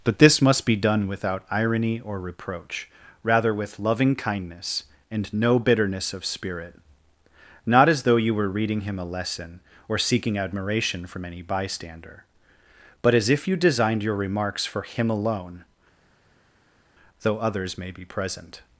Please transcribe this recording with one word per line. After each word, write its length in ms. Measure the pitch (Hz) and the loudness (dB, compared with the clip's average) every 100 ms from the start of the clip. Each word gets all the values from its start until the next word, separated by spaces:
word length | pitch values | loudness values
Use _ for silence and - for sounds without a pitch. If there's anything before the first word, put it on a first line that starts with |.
But 160 | - 104 | 0 8
this 220 | 151 - | 8 8
must 240 | 135 131 | 4 4
be 100 | - | 2
done 320 | 107 107 107 98 | 2 2 0 -2
without 360 | 98 101 95 - | -4 -4 -4 -4
irony 500 | 101 113 113 113 113 | -2 0 0 -2 -4
or 160 | 104 101 | -6 -8
reproach, 680 | 90 87 - 87 - - - - - _ | -8 -10 -10 -10 -10 -12 -12 -20 -20 _
rather 300 | 110 113 113 | 2 4 4
with 260 | 104 101 - | -2 -6 -4
loving 360 | 104 113 135 | -2 2 2
kindness 680 | 131 113 104 87 87 - - - _ _ | 2 -2 -4 -6 -10 -8 -8 -10 _ _
and 200 | 110 98 | -6 -2
no 260 | 104 117 123 | 0 4 4
bitterness 540 | 117 113 101 95 - | 4 2 2 -2 -6
of 120 | 95 | -8
spirit; 500 | - - 95 87 85 - _ _ _ _ _ _ - - | -8 -8 -8 -8 -10 -18 _ _ _ _ _ _ -20 -10
not 220 | - 123 147 | 4 6 6
as 140 | 151 | 4
though 140 | 123 | 4
you 180 | 117 113 | 4 4
were 160 | 107 101 | 0 0
reading 320 | 98 107 107 | -2 -2 -2
him 160 | 101 95 | -4 -6
a 80 | |
lesson, 540 | 87 90 90 - 85 87 _ - - | -6 -6 -6 -8 -12 -16 _ -20 -6
or 100 | 110 | -2
seeking 400 | - 123 117 101 | 0 0 0 -2
admiration 680 | 95 98 95 110 - 90 | -2 -4 -2 -2 -2 -6
from 200 | 87 92 | -10 -10
any 180 | 90 85 | -10 -12
bystander, 800 | 87 95 98 - 82 82 82 - _ _ _ _ _ _ - _ | -4 -4 -4 -8 -12 -16 -18 -20 _ _ _ _ _ _ -20 _
but 100 | 120 | 4
as 160 | 117 104 | 4 4
if 200 | 143 - | 0 0
you 80 | 185 | 2
designed 440 | 175 120 110 110 | 2 4 0 0
your 140 | 104 | -2
remarks 500 | 101 98 104 104 - | -2 -2 -2 -2 -4
for 180 | - 107 | -6 -6
him 280 | - - 113 | -8 -4 -2
alone, 540 | 110 110 104 90 87 - _ _ _ _ _ _ _ _ _ _ _ _ _ - _ | 0 -2 -4 -8 -16 -20 _ _ _ _ _ _ _ _ _ _ _ _ _ -20 _
though 160 | 110 107 | -2 0
others 400 | 110 98 92 - | -2 -2 -6 -8
may 140 | 92 | -10
be 120 | 90 | -12
present. 580 | 90 - 95 87 85 - _ | -10 -6 -6 -8 -14 -20 _